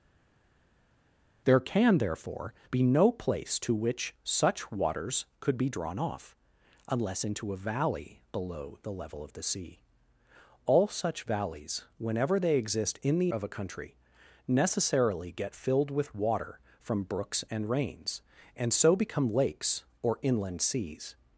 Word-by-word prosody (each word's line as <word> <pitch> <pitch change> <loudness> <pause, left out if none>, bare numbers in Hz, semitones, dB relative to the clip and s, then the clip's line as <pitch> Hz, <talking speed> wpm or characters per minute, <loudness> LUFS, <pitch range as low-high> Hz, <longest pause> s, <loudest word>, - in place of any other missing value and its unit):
There 130 0 +8
can, 205 - +5
therefore, 80 - -4 0.2
be 125 0 +2
no 150 - +7
place 235 - -2
to 120 - 0
which 115 +2 -2
such - - +2
waters - - -1
could 140 -3 0
be 130 +2 +1
drawn 85 - -5
off, - - -5 0.5
unless 110 -8 -1
into 105 -1 -4
a - - -7
valley 105 - -3
below 75 -5 -7
the 105 - -6
level 80 -6 -9
of 75 - -16
the - - -12
sea. - - -4 0.9
All 200 - +7
such 175 -5 -4
valleys, 80 -8 -4
whenever 120 - +1
they 165 -6 +3
exist 110 -4 0
in 140 +4 +2
the 180 0 +2
of 110 -11 -2
a - - -3
country, 100 -3 -9 0.5
necessarily 130 - +3
get 100 - -6
filled 140 +2 +1
with 145 -2 -2
water 105 0 -2 0.2
from 105 -4 -2
brooks - - -2
and 110 0 -4
rains, 125 - -2 0.3
and 120 -2 0
so 160 +8 +8
become 165 - 0
lakes 115 - +1 0.2
or 115 -1 0
inland 100 -10 -1
seas. 95 - -1
115 Hz, 145 wpm, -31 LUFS, 100-140 Hz, 0.9 s, There